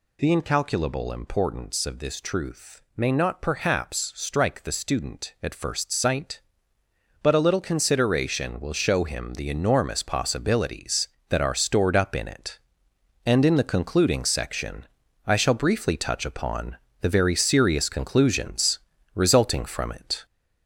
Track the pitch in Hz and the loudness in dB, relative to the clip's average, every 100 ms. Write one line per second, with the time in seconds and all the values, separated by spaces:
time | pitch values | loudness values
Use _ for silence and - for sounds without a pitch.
0 | _ _ 147 170 - 147 139 98 76 65 | _ _ 2 2 2 0 2 -2 -2 -4
1 | 60 60 58 - 90 60 53 - - 62 | -6 -8 -4 0 0 -2 -8 -6 -6 -6
2 | 67 - - 92 67 - - - _ - | -10 -10 -6 -4 -4 -10 -20 -20 _ -4
3 | 120 135 180 - 175 147 175 101 - - | 0 0 -2 -2 -4 -2 -2 -2 -4 -8
4 | - - - 143 113 - - - - 135 | -8 -8 -6 0 0 -2 -8 -8 -2 -4
5 | 71 - - _ 80 - 65 - - - | -4 -10 -14 _ -10 -6 -8 -6 -6 -2
6 | 123 131 - - _ _ _ _ _ _ | -2 -2 -8 -18 _ _ _ _ _ _
7 | _ _ 147 156 160 185 - 165 - 139 | _ _ 2 4 4 2 0 -2 2 2
8 | 117 78 65 - 64 58 69 76 - 95 | 4 2 0 -4 -6 -8 -8 -2 2 2
9 | 80 62 60 67 71 73 98 135 71 - | 2 -4 -8 -6 -4 0 2 2 2 -4
10 | - 65 - 64 60 117 73 - - - | -4 -4 -2 -4 0 0 0 -6 -4 -4
11 | - _ _ 82 69 65 - 110 95 95 | -4 _ _ 0 0 0 2 4 4 2
12 | 95 67 53 - - - _ _ _ _ | 0 -4 -6 -12 -16 -18 _ _ _ _
13 | _ _ 123 127 147 160 - 90 87 170 | _ _ 2 4 6 4 2 -2 2 2
14 | 147 69 60 - 60 - 52 50 - _ | 2 2 -2 -2 -4 -6 -8 -10 -18 _
15 | _ _ - 107 - 120 151 220 - 80 | _ _ 0 2 4 2 2 2 0 -2
16 | - 60 - - 64 58 60 - _ _ | -2 -4 -4 -6 -4 -4 -6 -12 _ _
17 | 90 95 90 85 - 139 113 76 - - | 2 4 4 2 2 4 4 2 -2 -4
18 | 67 123 135 - - - - - _ _ | 0 4 4 2 -6 -2 -2 -2 _ _
19 | _ - 92 127 113 69 57 - 60 53 | _ 0 4 4 4 -2 -4 -6 -8 -8
20 | _ - - _ _ _ | _ -10 -10 _ _ _